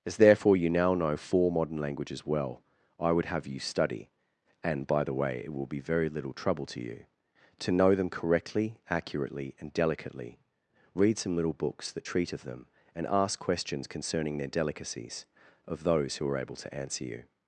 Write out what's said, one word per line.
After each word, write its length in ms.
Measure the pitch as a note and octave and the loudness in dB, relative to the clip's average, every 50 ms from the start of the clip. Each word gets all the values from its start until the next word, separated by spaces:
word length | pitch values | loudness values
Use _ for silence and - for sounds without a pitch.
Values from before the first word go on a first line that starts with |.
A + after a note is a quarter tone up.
| _ | _
As 120 | G2+ - | -8 6
therefore 400 | - G#2+ G#2+ G#2 - - G#2 G2 | 8 10 10 10 8 8 6 6
you 120 | F#2 E2+ E2 | 6 4 4
now 260 | E2+ F2 F2+ F#2 F#2 | 4 4 4 4 4
know 200 | F2+ E2 D#2 D2+ | 4 2 0 0
four 360 | D2+ - - F#2 F#2 F2+ F2 | -2 -2 2 4 4 4 4
modern 260 | E2+ E2 D#2+ D2+ D#2+ | 2 2 0 0 -2
languages 480 | D2+ D2 D2 C#2+ C#2+ C#2+ - C#2 C2 - | -4 -4 -4 -4 -6 -6 -8 -8 -8 -4
well, 380 | D2+ D2+ D2+ C#2 B1+ B1 - _ _ _ _ _ _ _ - | -2 -2 0 -2 -4 -6 -12 _ _ _ _ _ _ _ -2
I 120 | E2+ E2 | 0 2
would 140 | E2+ E2+ E2 | 2 2 2
have 200 | - F2+ D#2 C#2 | 0 -4 -6 -6
you 140 | C#2 C2+ C2 | -6 -10 -8
study 500 | - - - F2+ D#2+ C#2 B1+ G#1 G1+ _ _ _ _ _ _ _ _ _ _ _ - | -8 -4 0 0 0 0 0 -8 -10 _ _ _ _ _ _ _ _ _ _ _ -4
(and, 240 | F2 D#2 C#2 C#2 | -2 -2 -2 0
by 160 | - D2+ D2 D2 | 0 0 0 0
the 100 | C#2+ C2+ | 0 -2
way, 280 | C2 C#2 C2+ B1+ B1 G#1+ | -2 -2 -2 -4 -6 -8
it 80 | D#2 D2+ | -8 -8
will 140 | C#2 C#2 | -8 -8
be 120 | C2 D2+ C#2+ | -6 -8 -10
very 300 | C2+ - E2 E2 D#2+ D#2 | -4 -2 0 0 0 0
little 240 | D2+ D2+ C2+ C2+ B1+ | -4 -6 -8 -8 -10
trouble 320 | - - G2 F2 - C#2 | -4 -2 -2 -2 -2 -4
to 140 | - - B1 | -8 -8 -8
you) 240 | A#1+ A#1 A1+ - - _ _ _ _ _ _ _ _ _ _ _ | -8 -8 -10 -12 -16 _ _ _ _ _ _ _ _ _ _ _
to 120 | - - | -2 0
know 220 | F2+ F2+ F#2 F#2+ G2 | 4 6 6 6 6
them 160 | F#2+ F#2 F2 | 4 2 -2
correctly, 680 | - - - E2 E2+ E2+ - - - G#2 A2 A2 A2+ _ _ - | -4 -4 2 2 2 2 2 -2 -2 -2 -2 -2 -6 _ _ -4
accurately, 640 | F2 E2+ - - - D2+ C2+ - - C#2+ C#2 C2 - - | -4 -4 -4 -4 -4 -4 -4 -4 -6 -8 -8 -8 -10 -12
and 120 | - D2+ | -14 -4
delicately. 680 | _ - E2 D#2+ D2+ - - C2 - C2+ B1 A#1+ A#1+ _ _ _ _ _ _ _ _ _ _ _ _ | _ 2 2 2 0 -2 -8 -14 -12 -12 -12 -12 -14 _ _ _ _ _ _ _ _ _ _ _ _
Read 240 | F2 G2 A2 A2 - | 2 4 4 4 0
some 160 | - G2 F2 | -2 -2 -2
little 180 | E2+ E2 E2 D#2 | 0 0 -2 -2
books 380 | _ D2+ C#2+ - - - - | _ -4 -4 -4 -6 -14 -10
that 140 | - - - | -10 -10 -10
treat 280 | - - F#2 F2 - | -2 -2 -2 -2 -2
of 120 | D#2+ C#2+ - | -6 -10 -10
them, 240 | C2 B1 B1+ B1+ _ _ _ _ _ _ | -12 -12 -14 -16 _ _ _ _ _ _
and 100 | E2+ D#2+ | -8 -4
ask 300 | - G2 G2 G2 G2 - | 0 2 2 2 2 -2
questions 480 | - - - F2+ E2+ - - - C#2 C2 | -6 -2 -2 -2 -2 -4 -6 -6 -8 -8
concerning 520 | - - D#2 C#2+ - - E2 D#2 D2+ D2 | -8 -10 -10 -6 -4 -2 -2 -2 -2 -4
their 100 | D2 C#2 | -4 -6
delicacies, 760 | C#2 - E2+ D#2 D2+ - - - - - A#1+ A#1 A#1+ - - - _ _ _ - - _ _ _ | -4 -2 -2 -2 -2 -4 -8 -12 -12 -10 -12 -12 -12 -14 -16 -16 _ _ _ -20 -20 _ _ _
of 160 | - E2+ D2+ D#2 | -10 -10 -2 0
those 320 | F2 E2 D#2 C#2+ C2 - | 2 2 2 0 -2 -4
who 120 | - D2+ | -4 -2
are 100 | C#2 C#2+ | -2 -2
able 180 | C2+ B1+ B1 B1+ | -2 -4 -8 -10
to 180 | B1+ - - - | -12 -12 -10 -8
answer 300 | C#2+ C2+ C2+ - - C2+ | -8 -8 -8 -8 -8 -8
you. 260 | B1 A1+ A#1 B1 _ _ _ _ | -10 -10 -12 -14 _ _ _ _